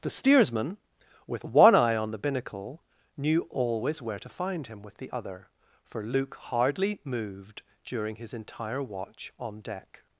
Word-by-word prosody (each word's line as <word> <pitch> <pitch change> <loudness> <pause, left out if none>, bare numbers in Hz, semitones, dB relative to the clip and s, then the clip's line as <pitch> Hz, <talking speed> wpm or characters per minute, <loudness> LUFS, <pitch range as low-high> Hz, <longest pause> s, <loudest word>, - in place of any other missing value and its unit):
The - - -3
steersman, 200 - +4 0.5
with - - -6
one 225 - +9
eye 115 -2 +5
on 110 0 -3
the 110 - -6
binnacle, 130 - -5 0.4
knew 160 +4 +1
always 125 +3 -1
where 110 -4 -6
to - - -13
find 180 -5 -5
him 110 -2 -13
with 105 -1 -17
the - - -10
other; 95 0 -8 0.4
for 110 - -7
Luke 135 +4 -2
hardly 145 +12 0
moved 105 -6 -7 0.2
during 110 -3 -5
his 115 0 -10
entire 115 +3 -6
watch 100 -7 -9
on 105 +1 -8
deck. 95 -1 -11
115 Hz, 160 wpm, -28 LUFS, 110-145 Hz, 0.5 s, one